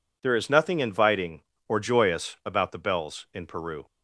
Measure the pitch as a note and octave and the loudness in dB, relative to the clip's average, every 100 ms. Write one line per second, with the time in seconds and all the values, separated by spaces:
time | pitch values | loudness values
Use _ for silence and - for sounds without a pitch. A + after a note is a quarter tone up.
0 | _ _ C3 A#2 - C#3+ D#3 F3 A#2+ F#2+ | _ _ 0 0 4 2 4 -2 -2 4
1 | G#2+ G#2 F2 D#2+ _ _ _ G#2+ G#2 A#2+ | 4 4 -2 -8 _ _ _ -4 2 4
2 | G2+ E2 - - G#2+ G2 F#2 F2+ G2 F2+ | 4 0 -6 -10 -4 -2 -2 -4 -4 -4
3 | D2+ - - G2+ E2+ F2 E2 D2+ C2+ _ | -4 -14 -14 -14 -10 -10 -8 -10 -12 _